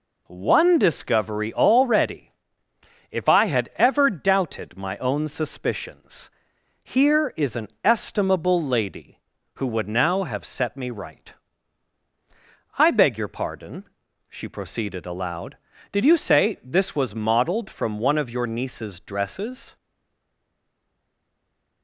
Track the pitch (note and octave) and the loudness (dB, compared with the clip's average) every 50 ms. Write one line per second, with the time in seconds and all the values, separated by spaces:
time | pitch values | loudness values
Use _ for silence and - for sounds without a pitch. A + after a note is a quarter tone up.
0 | _ _ _ _ _ _ F2+ F2+ F#2+ A2+ F3+ C#4 E4+ F4+ F4+ D4 G#3+ E3+ - - | _ _ _ _ _ _ -14 -6 0 4 4 4 6 4 4 4 4 2 0 -2
1 | - - A#2+ A2 G#2 G#2+ G#2+ G#2+ G#2+ A2 - A#2+ C3 F#3 A3+ B3 C4+ A#3+ A#3 F#3 | -2 0 2 2 2 0 -4 -2 -2 -2 0 2 4 4 6 4 4 4 2 2
2 | B2+ G#2+ F2+ - _ _ _ _ _ _ _ _ _ _ _ _ _ _ _ _ | 2 0 -4 -12 _ _ _ _ _ _ _ _ _ _ _ _ _ _ _ _
3 | _ _ - A#2 - - E3 G3 A3 F#3+ D3 B2+ A#2+ - _ - A3+ C4 A#3+ D4 | _ _ -8 -2 2 4 4 4 4 2 0 -2 -2 -2 _ 2 2 2 4 2
4 | C#4 C4+ G3 C#3+ - G3 F#3+ G3 F3+ - - - F2+ D2+ - F#2+ G2 F#2+ G2+ - | 0 0 0 0 0 2 2 2 0 -2 -6 -12 -12 -12 -10 -8 -6 -6 -6 -2
5 | C3 B2+ C#3 D3 D#3 D3+ - - D#3 - - - - C3 G#2 - - - D2 C#2 | 0 0 0 0 -2 -4 -4 -6 -6 -6 -6 -4 -4 -4 -2 -2 -8 -12 -14 _
6 | _ _ - - - - _ _ _ _ _ _ _ _ _ _ _ - - B3+ | _ _ -16 -16 -16 -18 _ _ _ _ _ _ _ _ _ _ _ -2 2 2
7 | C#4 D4 D4+ D4+ D#4 C4+ - - D3+ B2 - A#2+ G#2+ - _ _ - F#3+ A#3 - | 4 4 4 2 0 -2 -2 -2 -2 0 0 -4 -6 -6 _ _ 2 2 2 2
8 | - - - G#3+ F#3+ F#3+ F#3+ E3+ D#3 F3+ F3+ F3 D#3+ C3+ B2+ A#2 G#2+ F#2+ D#2 E2+ | -2 -4 0 0 2 2 2 2 2 2 2 2 2 0 0 0 0 -2 -6 -12
9 | C#2+ - - _ _ _ _ _ _ _ _ - C#3 B2 A2 A2+ G2+ G2 G#2+ A#2 | -16 -16 -20 _ _ _ _ _ _ _ _ -4 -4 -2 0 -2 -2 0 2 2
10 | C#3 E3 F#3 G3 F#3 C#3 A#2 G2+ - - - - B2+ A2+ _ C#3 B2+ B2+ A#2 G#2 | 2 2 2 -2 -2 -4 -6 -8 -8 -10 -4 -4 -4 -4 _ -8 -8 -6 -6 -8
11 | F2 D#2+ D#2 _ _ - - _ _ _ _ _ _ _ _ _ _ _ _ _ | -10 -12 -12 _ _ -20 -20 _ _ _ _ _ _ _ _ _ _ _ _ _
12 | _ _ _ _ _ _ - _ _ _ _ _ _ _ _ - D4+ E4+ B3+ G#3+ | _ _ _ _ _ _ -20 _ _ _ _ _ _ _ _ 2 2 4 6 4
13 | F3+ C#3 A2 G#2+ G#2+ G2+ - - G#2 D#2+ D#2+ D#2+ E2 E2+ A#2 F3+ G3+ _ _ _ | 4 4 4 -2 -6 -6 -4 -4 -4 -4 -4 -8 -10 -10 -10 -12 -12 _ _ _
14 | _ _ _ _ _ _ - - - G2+ - G#2 F#2+ - - A#2+ A2 G2+ F#2 F2+ | _ _ _ _ _ _ -12 -10 -10 -8 -8 -8 -8 -6 -4 -4 -4 -4 -6 -6
15 | D#2+ F2+ F2 F2+ F#2 F2 E2+ E2 F#2 C3 - _ _ _ _ - - _ - G3+ | -6 -6 -6 -4 -4 -4 -6 -6 -8 -10 -14 _ _ _ _ -20 -20 _ -2 2
16 | G3+ C#4+ F4 - - - D#3+ D3 F3+ A#3 - _ - B2+ C3+ F3+ F#3+ - - D3+ | 4 4 4 2 4 2 4 4 4 2 -2 _ -12 -2 0 0 0 0 -2 -2
17 | C3+ A2 G2+ A2 G#2+ A2 A2+ A#2 B2+ C#3+ F#3 A3+ G#3 - - - B2+ A2+ G#2+ G#2 | -2 -2 -2 -2 0 2 2 2 2 2 -2 -4 -6 -8 -6 -4 -4 -4 -2 0
18 | A2 C3+ D3 D#3 C#3+ A#2+ A#2 B2 A#2+ A2+ A2+ A#2 B2+ C3 - - A#2 G#2 F#2 - | 0 0 0 0 -2 -4 -4 -4 -4 -4 -4 -4 -6 -6 -6 -8 -8 -8 -8 -12
19 | - - G2+ G2+ G2+ G2 - - G3+ B3 B3+ - - - _ _ _ _ _ _ | -12 -8 -4 -4 -4 -4 -4 -8 -8 -8 -8 -10 -14 -14 _ _ _ _ _ _
20 | _ _ _ _ _ _ _ _ _ _ _ _ _ _ _ _ _ _ _ _ | _ _ _ _ _ _ _ _ _ _ _ _ _ _ _ _ _ _ _ _
21 | _ _ _ _ _ _ _ _ _ _ _ _ _ _ _ _ | _ _ _ _ _ _ _ _ _ _ _ _ _ _ _ _